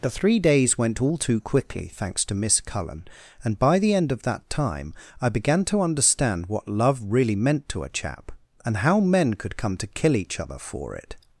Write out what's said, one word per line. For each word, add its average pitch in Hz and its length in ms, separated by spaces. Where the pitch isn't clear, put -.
The 131 80
three 214 300
days 143 400
went 113 200
all 147 200
too 117 200
quickly, 92 480
thanks - 380
to - 80
Miss 101 260
Cullen, 85 480
and 110 160
by 151 180
the 208 160
end 175 180
of 123 120
that - 260
time 80 460
I 127 80
began 143 360
to 202 160
understand 135 680
what 104 200
love 117 360
really 110 320
meant 131 340
to 80 140
a 69 60
chap, - 420
and 113 120
how 156 220
men 180 360
could - 220
come 95 200
to - 80
kill 156 300
each - 240
other 73 180
for 62 380
it. - 220